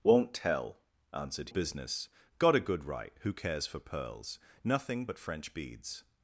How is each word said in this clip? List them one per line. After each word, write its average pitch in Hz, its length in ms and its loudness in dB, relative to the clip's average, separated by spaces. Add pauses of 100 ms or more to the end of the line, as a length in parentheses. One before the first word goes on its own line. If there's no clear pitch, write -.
"Won't 196 300 8
tell!" 67 440 0 (360)
answered 71 360 -6
business. 71 600 -4 (280)
Got 165 180 6
a 123 40 6
good 87 240 0
right. 65 380 -8
Who 98 120 -2
cares 80 320 -2
for 78 140 -8
pearls? 57 600 -8 (240)
Nothing 123 420 -2
but 107 160 -8
French 78 340 -8
beads." 62 500 -10 (200)